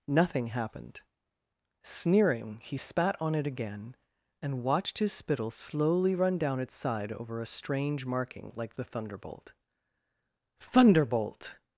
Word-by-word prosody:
Nothing 145 -4 +3
happened. 115 -1 -7 0.8
Sneering, 135 - +2
he 140 - -7
spat 170 +7 0
on 160 0 0
it 150 -1 -1
again 115 -3 -7 0.5
and 135 -5 -4
watched 140 +9 0
his 210 -1 +1
spittle 115 -7 -3
slowly 170 +9 +1
run 185 0 +2
down 140 -5 -1
its 130 - -6
side 110 -6 -3
over 115 +1 -8
a 115 - -7
strange 140 +2 -2
marking 125 0 -5
like 115 0 -8
the 130 - -6
thunderbolt 110 -5 -10 1.1
Thunderbolt! 155 - +5
135 Hz, 125 wpm, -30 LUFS, 115-160 Hz, 1.1 s, Thunderbolt